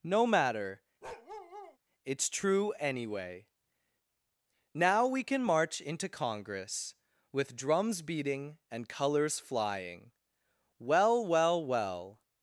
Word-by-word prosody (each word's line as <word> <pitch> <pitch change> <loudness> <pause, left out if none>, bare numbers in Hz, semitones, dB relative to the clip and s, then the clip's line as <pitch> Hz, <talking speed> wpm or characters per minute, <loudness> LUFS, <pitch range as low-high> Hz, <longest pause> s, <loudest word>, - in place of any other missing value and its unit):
"No 205 +7 +4
matter, 110 - +1 1.2
it's 135 +1 0
true 200 +1 +1
anyway. 105 -9 -5 1.3
Now 185 +9 +5
we 260 0 -1
can 275 -2 0
march 160 -5 +2
into 165 +6 -6
Congress 105 - -6 0.4
with 135 -2 -3
drums 165 - +1
beating 145 -1 -5
and 115 -1 -9
colors 145 +1 +1
flying!" 100 0 -5 0.7
"Well 220 - +4
well 165 0 +3
well. 100 -5 -4
145 Hz, 95 wpm, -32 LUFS, 110-175 Hz, 1.3 s, Now